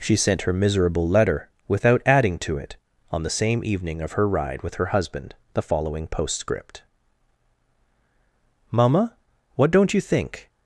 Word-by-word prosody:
She 110 - +2
sent 100 -4 +2
her - - -1
miserable 90 -3 +1
letter, 100 -5 +2 0.2
without 120 +5 +4
adding 125 -10 +4
to 80 - -4
it, 70 - -12 0.4
on 80 - -3
the 80 - -4
same 115 +5 0
evening 90 -7 -4
of 80 - -7
her 105 0 +2
ride 70 -9 -3
with - - -8
her - - -2
husband, - - -4 0.2
the - - -1
following 80 +1 -4
postscript:" - - -5 1.9
Mamma, 145 - +3 0.4
what 140 +4 +4
don't 190 +3 +5
you 200 - +3
think 180 - -3
100 Hz, 150 wpm, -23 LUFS, 80-120 Hz, 1.9 s, don't